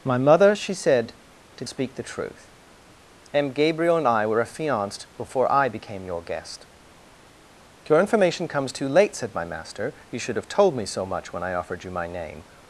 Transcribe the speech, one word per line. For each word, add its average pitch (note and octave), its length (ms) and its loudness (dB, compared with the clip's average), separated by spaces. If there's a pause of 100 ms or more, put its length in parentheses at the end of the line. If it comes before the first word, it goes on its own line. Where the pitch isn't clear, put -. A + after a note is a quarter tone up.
"'My B2+ 140 0
mother,' E3+ 380 8
she G3+ 180 -6
said, B2+ 400 2 (440)
'did B2 120 -10
speak B2+ 260 -6
the A2+ 80 -10
truth. - 480 -10 (840)
M. C#3+ 200 0
Gabriel D#3+ 440 2
and D3+ 100 2
I A2 200 4
were A2 140 2
affianced A2+ 680 -2 (100)
before B2 340 -2
I C3+ 180 4
became G#2 360 -10
your F2 180 -6
guest.' - 440 -10 (1200)
"'Your D#3 100 6
information F#3 480 2
comes C#3 260 -4
too C3+ 160 -6
late,' F#3+ 280 4
said G#2+ 180 -8
my E2+ 100 -4
master; E2+ 500 -10 (160)
'you B2 80 -8
should A2 180 -6
have G#2 120 -6
told F#3+ 280 4
me G#2 100 -4
so F#2+ 200 -6
much F#2 260 -8
when F2 100 -8
I F2+ 120 -4
offered F2+ 280 -6
you F#2+ 80 -10
my F2 160 -6
name. E2+ 380 -10 (240)